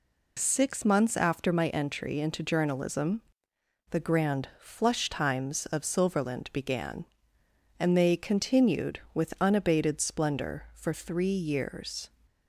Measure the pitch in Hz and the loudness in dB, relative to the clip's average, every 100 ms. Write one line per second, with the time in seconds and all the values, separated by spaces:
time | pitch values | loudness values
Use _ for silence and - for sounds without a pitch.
0 | _ _ _ - - - 269 - 214 196 | _ _ _ -6 -2 2 0 2 4 4
1 | 226 - 175 160 - 170 165 156 143 - | 4 2 0 0 0 2 0 0 -4 -6
2 | - 143 151 156 156 160 151 135 - - | -6 -4 -4 -4 -2 0 0 -2 -4 -2
3 | 151 220 _ _ _ _ _ _ _ 170 | -2 -2 _ _ _ _ _ _ _ -4
4 | 156 160 151 139 131 - - - 226 240 | 2 2 2 0 -4 -12 -20 0 0 2
5 | - - 143 131 135 156 - 151 - - | -4 -2 0 0 -4 -6 -4 -4 -2 2
6 | 180 156 123 127 - 139 131 123 71 - | 2 2 -2 -6 -6 -6 -2 -4 -4 -8
7 | 170 _ _ _ _ _ _ _ 175 175 | -12 _ _ _ _ _ _ _ 2 4
8 | 175 170 - 202 - 262 247 151 143 - | 4 2 0 -2 4 4 6 2 -2 -8
9 | - - 160 - 190 208 185 160 156 151 | -6 -2 -2 0 2 4 4 2 2 -2
10 | - - 151 143 80 147 - - - 151 | -4 0 0 0 -4 -8 -12 -8 -6 -6
11 | - 170 185 196 160 143 - - - - | -6 -2 0 -2 -2 -2 -4 -8 -10 -12
12 | - _ _ _ | -12 _ _ _